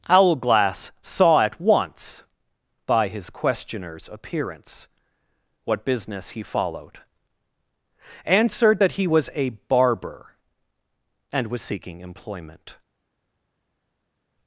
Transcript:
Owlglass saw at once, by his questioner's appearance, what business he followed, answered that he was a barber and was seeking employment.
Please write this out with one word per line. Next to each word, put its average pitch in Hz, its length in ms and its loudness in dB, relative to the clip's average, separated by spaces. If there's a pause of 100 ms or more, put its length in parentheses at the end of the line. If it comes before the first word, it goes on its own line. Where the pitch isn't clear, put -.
Owlglass 123 800 4 (100)
saw 165 400 4
at 107 200 -2
once, 151 600 0 (640)
by 113 200 2
his 95 220 -10
questioner's 95 800 -6
appearance, 90 800 -10 (760)
what 107 220 -2
business 107 460 -4
he 110 120 -10
followed, 80 560 -4 (1200)
answered 214 560 2
that 190 160 2
he 196 140 -2
was 160 300 2
a 139 160 -2
barber 110 840 0 (960)
and 131 140 -2
was 113 160 -6
seeking 87 380 -8
employment. 90 760 -12 (1700)